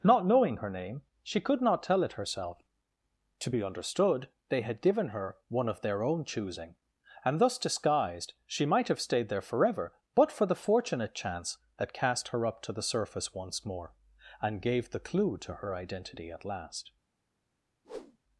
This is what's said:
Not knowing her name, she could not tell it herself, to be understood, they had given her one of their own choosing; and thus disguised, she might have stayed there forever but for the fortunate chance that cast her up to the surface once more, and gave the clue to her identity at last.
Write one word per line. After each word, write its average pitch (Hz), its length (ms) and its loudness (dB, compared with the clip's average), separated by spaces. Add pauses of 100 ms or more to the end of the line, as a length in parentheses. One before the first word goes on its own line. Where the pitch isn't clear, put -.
Not 208 220 8
knowing 196 320 6
her 104 140 -6
name, 95 320 -6 (220)
she - 180 0
could 269 200 2
not 214 220 4
tell 190 200 2
it 127 100 -2
herself, 92 460 -6 (800)
to - 80 -4
be 120 140 0
understood, 127 640 0 (200)
they 131 140 0
had 117 180 -6
given 202 280 2
her 98 280 -6 (100)
one 120 220 0
of 104 120 -4
their 104 220 0
own 156 200 0
choosing; 87 520 -6 (500)
and 143 140 2
thus 247 180 4
disguised, 123 760 0 (120)
she - 200 0
might 214 220 2
have 156 140 0
stayed 120 260 0
there 98 140 -2
forever 123 520 0 (220)
but 302 160 6
for - 140 4
the 180 100 2
fortunate 190 580 2
chance 87 440 -6 (220)
that 107 120 -2
cast - 380 -2
her 117 160 0
up 113 180 -2
to - 80 -8
the 104 120 -6
surface - 520 -4
once 92 300 -8
more, 90 280 -8 (480)
and 107 200 -2
gave 120 300 0
the 113 100 -6
clue 175 380 0
to - 160 -10
her 101 200 -6
identity 90 560 -10
at 82 140 -14
last. 92 460 -10 (1500)